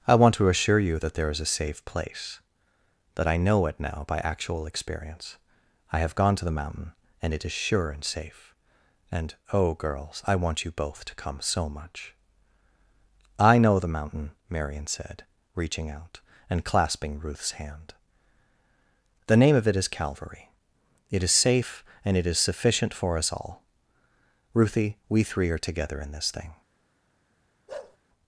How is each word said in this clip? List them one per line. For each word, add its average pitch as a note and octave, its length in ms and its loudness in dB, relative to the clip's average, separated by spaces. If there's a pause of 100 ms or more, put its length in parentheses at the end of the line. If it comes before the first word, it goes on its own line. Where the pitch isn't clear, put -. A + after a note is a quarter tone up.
I B2 80 8
want A#2 200 8
to G2 140 4
assure G#2 300 4
you F2 180 0
that D#2 160 -4
there D#2 160 -2
is D2+ 100 -4
a D#2 60 -6
safe - 400 -4
place, - 540 -10 (760)
that E2 120 0
I D#2+ 100 2
know F#2+ 300 4
it C#2+ 100 -6
now D2 300 -8
by D#2 120 -2
actual D#2+ 460 -6
experience, D#2 720 -12 (560)
I D#2+ 60 0
have D#2+ 160 0
gone G2 220 4
to F#2 80 -6
the E2+ 60 -2
mountain D2+ 420 -8 (280)
and D#2+ 140 -2
it D2+ 100 -8
is E2+ 60 -6
sure E2+ 400 -2
and D2 120 -12
safe; - 520 -10 (560)
and, D#2+ 240 -6 (180)
oh, F2+ 220 2
girls, D2 500 -8
I G2+ 120 2
want E2+ 280 -2
you E2+ 60 -6
both D2 340 -6
to - 100 -16
come C#2 240 -8
so D#2+ 300 -2
much." D2 460 -14 (1200)
"I A#2 220 8
know G#2+ 200 8
the F2 120 -2
mountain;" D2+ 400 -6 (180)
Marion D2 380 -4
said, - 360 -10 (300)
reaching D#2+ 340 -4
out, D2+ 320 -14 (300)
and F2 160 0
clasping D2+ 540 0
Ruth's D2+ 320 -8
hand. D2+ 420 -14 (1300)
"The A2 100 8
name C3+ 180 8
of A2 120 4
it G2+ 80 2
is F#2+ 120 0
Calvary, - 600 -8 (640)
it G2 100 0
is F2+ 100 0
safe, - 520 0 (200)
and F#2+ 140 2
it F2 80 2
is E2+ 140 0
sufficient - 520 0
for E2+ 280 -2
us - 120 -2
all. - 300 -12 (960)
Ruthie, A2 420 2 (120)
we A2 120 4
three F#2 300 0
are D#2+ 80 -2
together D2+ 420 -6
in D2 100 -10
this D2+ 200 -6
thing." - 240 -14 (1700)